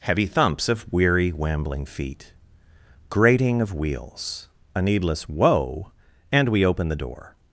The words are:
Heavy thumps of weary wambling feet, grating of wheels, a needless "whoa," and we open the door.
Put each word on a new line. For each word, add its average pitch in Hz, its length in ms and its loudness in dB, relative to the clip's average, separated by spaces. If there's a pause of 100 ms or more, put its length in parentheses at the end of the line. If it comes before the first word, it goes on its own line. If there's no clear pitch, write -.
Heavy 101 200 0
thumps 95 420 0
of 113 220 -4
weary 90 400 2
wambling 76 560 -4
feet, - 460 -12 (760)
grating 120 500 4
of 101 140 -4
wheels, - 720 -8 (260)
a 92 60 -2
needless 92 480 0
"whoa," 85 640 0 (380)
and 139 200 2
we 101 140 4
open 90 220 2
the 76 160 -4
door. - 320 -12 (180)